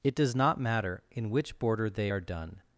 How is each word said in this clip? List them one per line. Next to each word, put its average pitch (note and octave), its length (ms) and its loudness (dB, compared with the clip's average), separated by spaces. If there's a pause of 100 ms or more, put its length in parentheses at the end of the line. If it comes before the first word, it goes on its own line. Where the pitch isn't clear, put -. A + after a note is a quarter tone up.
It C3+ 120 2
does C3 200 2
not C3+ 240 4
matter A2+ 520 -2
in A2+ 180 -4
which C3+ 300 -2
border A2 300 2
they G2+ 220 -2
are G2 120 -2
done. E2+ 400 -8 (160)